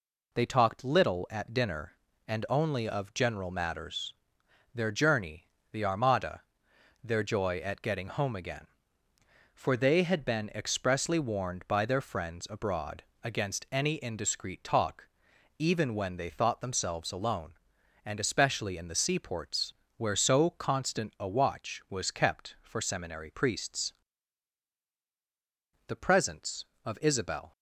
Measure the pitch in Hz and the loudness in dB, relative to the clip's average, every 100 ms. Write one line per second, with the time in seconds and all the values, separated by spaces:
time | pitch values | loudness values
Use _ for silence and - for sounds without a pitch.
0 | _ _ _ - 120 135 113 - 127 165 | _ _ _ -2 2 6 4 4 2 4
1 | 143 90 - 107 - 117 117 76 - _ | 4 2 -4 -6 -4 -2 -2 -4 -8 _
2 | _ _ - 110 - 135 160 135 110 104 | _ _ -6 -4 0 0 2 0 -2 -2
3 | 101 - 120 107 92 90 85 80 82 - | -6 0 0 0 -4 -2 -2 -4 -8 -10
4 | - _ _ _ _ _ _ 117 110 107 | -10 _ _ _ _ _ _ -4 -4 2
5 | 151 139 85 78 _ _ _ 110 101 95 | 4 4 0 -12 _ _ _ -2 0 4
6 | 131 120 80 80 _ _ _ _ _ _ | 4 4 2 -8 _ _ _ _ _ _
7 | 110 110 107 107 92 87 87 101 113 95 | 0 0 2 2 2 0 -4 -4 -2 -4
8 | 92 - 139 98 87 73 - _ _ _ | -4 -2 -2 -2 -8 -12 -16 _ _ _
9 | _ _ _ _ _ _ - 127 131 170 | _ _ _ _ _ _ 0 4 4 4
10 | 170 180 131 113 107 107 - - 127 135 | 4 0 0 -2 -4 -6 -4 0 2 2
11 | - 165 127 101 92 90 - 101 110 135 | 2 0 0 -2 -2 -6 0 0 2 -2
12 | - 101 85 85 - 107 107 85 76 78 | -2 -6 -4 -8 -12 -4 -2 -2 -4 -10
13 | _ _ 117 113 101 - - 135 147 156 | _ _ -6 -4 -2 -4 -4 -2 0 -2
14 | 120 110 104 - 95 85 - 135 85 - | -6 -4 -2 -2 -6 -10 2 2 2 -4
15 | - _ _ _ _ _ 156 175 139 104 | -20 _ _ _ _ _ 2 4 2 0
16 | 95 87 85 - 117 - 127 - 92 82 | -2 -4 -8 2 2 2 -2 -2 -2 -4
17 | - 95 113 101 78 - _ _ _ _ | -6 -4 -2 -2 -6 -20 _ _ _ _
18 | 107 104 101 - 139 - 104 87 85 82 | -8 -4 0 4 4 2 -6 -6 -4 -2
19 | - 180 - 85 73 - - _ _ _ | 0 -2 -4 -8 -6 -6 -6 _ _ _
20 | 113 98 - 135 170 _ - 135 127 - | -2 0 4 6 4 _ -2 0 -2 -6
21 | 107 _ 98 110 135 - - - _ 95 | -8 _ -2 2 2 0 -10 -12 _ -6
22 | 90 - 98 - - - - 110 - 95 | -4 0 0 0 -16 -20 -8 -4 -4 -4
23 | 85 80 78 - 135 92 - - - _ | -6 -10 -12 -2 0 0 -8 -8 -8 _
24 | _ _ _ _ _ _ _ _ _ _ | _ _ _ _ _ _ _ _ _ _
25 | _ _ _ _ _ _ _ _ - 113 | _ _ _ _ _ _ _ _ -12 -6
26 | - 185 87 76 - - - _ - 107 | 4 4 4 -6 -10 -10 -14 _ -10 0
27 | 156 131 90 76 82 _ | 2 2 -2 -6 -8 _